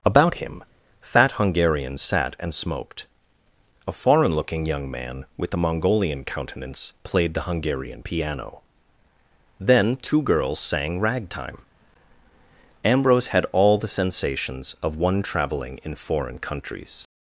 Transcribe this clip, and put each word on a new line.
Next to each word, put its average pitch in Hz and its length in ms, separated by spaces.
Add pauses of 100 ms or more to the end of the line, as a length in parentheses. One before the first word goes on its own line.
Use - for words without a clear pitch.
About 151 320
him - 280 (380)
fat 123 320
Hungarians 80 680
sat 69 400
and 85 140
smoked. - 540 (800)
A 95 40
foreign 127 440
looking 80 300
young 71 260
man 62 340 (120)
with - 160
a 87 100
Mongolian 82 600
countenance - 720 (100)
played 85 300
the 80 140
Hungarian 69 560
piano. 73 600 (1000)
Then 117 400
two 151 220
girls 78 360
sang 80 400
ragtime. 101 600 (1200)
Ambrose 127 460
had 90 240
all 104 240
the 107 180
sensations 69 880
of 78 140
one 92 260
traveling 69 600
in 76 100
foreign 69 440
countries. - 680 (160)